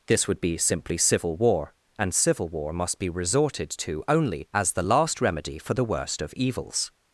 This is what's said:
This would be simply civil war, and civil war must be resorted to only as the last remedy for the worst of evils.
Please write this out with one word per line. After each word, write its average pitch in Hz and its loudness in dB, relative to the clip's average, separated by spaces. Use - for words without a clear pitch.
This 110 4
would 95 0
be 85 0
simply 85 0
civil 87 2
war, 95 2
and 95 0
civil 110 2
war 78 -4
must 90 -2
be 95 -2
resorted 90 0
to - -6
only 143 0
as 101 0
the 92 -2
last 131 2
remedy 80 0
for - -4
the 123 2
worst 78 -4
of 76 -6
evils. - -4